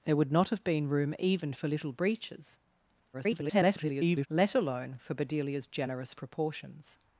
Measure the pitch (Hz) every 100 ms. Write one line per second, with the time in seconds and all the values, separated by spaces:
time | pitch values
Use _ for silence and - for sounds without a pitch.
0 | - 147 139 160 185 208 - 156 147 143
1 | 143 - 185 185 151 131 151 151 156 123
2 | 185 226 - - - - _ _ _ _
3 | _ 131 131 - 147 202 180 202 156 139
4 | 170 165 139 160 196 262 156 127 131 131
5 | - 143 139 151 143 139 - - 127 127
6 | 131 - 135 - 156 - 135 147 - -
7 | _